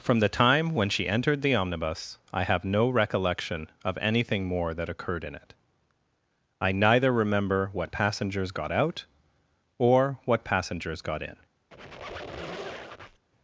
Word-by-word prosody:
From 125 -3 +2
the 105 -2 +4
time 140 +7 +4
when 100 -7 +1
she 100 -2 0
entered 130 +8 +1
the 140 -2 +4
omnibus, 85 -7 -3 0.2
I - - -1
have 90 +1 0
no 105 +5 +2
recollection 90 -8 -1 0.2
of 95 - -3
anything 110 -2 +1
more 85 -2 -2
that 85 +1 -6
occurred 85 - -6
in - - -9
it. - - -20 1.1
I 95 - +2
neither 110 +7 +5
remember 100 -4 +1
what 90 -4 -6
passengers 100 -2 -2
got 75 -3 -6
out, 145 - 0 0.7
or 130 +2 +4
what 115 -2 +1
passengers 85 -4 -3
got - - -5
in. - - -11
100 Hz, 140 wpm, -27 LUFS, 90-120 Hz, 1.1 s, neither